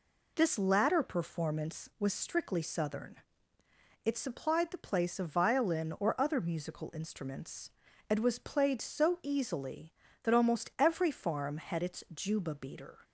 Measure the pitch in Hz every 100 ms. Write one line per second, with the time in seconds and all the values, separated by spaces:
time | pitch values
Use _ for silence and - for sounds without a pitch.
0 | _ _ _ - 311 - 190 190 254 349
1 | - 180 160 - 160 151 156 - - _
2 | 202 - - 339 - 180 156 - 147 -
3 | - - _ _ _ _ _ _ _ _
4 | 220 220 - 240 - 330 339 339 - 185
5 | 175 - 170 175 185 262 214 160 160 -
6 | 202 - 294 285 165 165 151 - 151 151
7 | 160 - 135 139 160 - - _ _ -
8 | _ 208 240 240 - 294 277 269 - -
9 | 311 349 285 285 247 147 135 147 156 _
10 | - _ - 240 240 233 - - 302 320
11 | 349 - - 147 143 147 - - 180 -
12 | - 160 190 214 165 143 135 156 143 -
13 | -